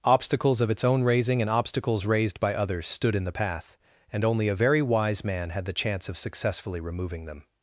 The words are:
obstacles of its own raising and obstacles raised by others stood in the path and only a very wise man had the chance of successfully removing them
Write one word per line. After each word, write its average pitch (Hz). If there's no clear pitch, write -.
obstacles 127
of 113
its 110
own 127
raising 123
and 107
obstacles 113
raised 110
by 101
others 95
stood -
in 95
the 90
path 87
and 107
only 113
a 101
very 131
wise 110
man 90
had 90
the 92
chance 101
of 90
successfully -
removing 85
them 76